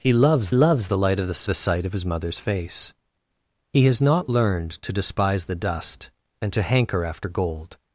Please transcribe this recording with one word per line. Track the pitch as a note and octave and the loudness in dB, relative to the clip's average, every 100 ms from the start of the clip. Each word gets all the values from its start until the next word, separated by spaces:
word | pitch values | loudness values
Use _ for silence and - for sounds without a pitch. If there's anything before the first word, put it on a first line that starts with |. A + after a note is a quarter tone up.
He | C3 | 4
loves | A#2+ C#3+ D3+ G2+ | 4 4 2 2
loves | B2 D#3 D3 F#2+ | 2 4 2 0
the | F#2+ | 0
light | G2 F#2+ | 2 0
of | F#2 | -2
the | F2+ | -2
the | - | -2
sight | F#2 - F2 F2+ | 0 0 0 -2
of | |
his | G2 | -4
mother's | F2 E2+ E2+ - | -4 -4 -4 -6
face. | - G2 E2+ - - _ _ _ _ _ _ _ _ | -4 -4 -4 -6 -8 _ _ _ _ _ _ _ _
He | C#3 C3 | 4 4
has | B2 | 4
not | C#3 E3 E3 | 2 2 0
learned | A#2+ A2 F2+ E2 - | 0 2 0 -4 -8
to | - | -6
despise | G2 - - G2 G2 | -2 -2 0 0 0
the | - F2 | -4 -4
dust, | G2 E2 - - - _ _ _ | -4 -4 -8 -12 -16 _ _ _
and | G#2 | -4
to | G#2+ | -2
hanker | F#2 B2+ A#2 F#2+ | 0 0 0 -2
after | E2 D#2+ F#2+ | -4 -6 -6
gold. | F#2+ F2+ D#2 D#2+ - _ | -2 -2 -4 -10 -20 _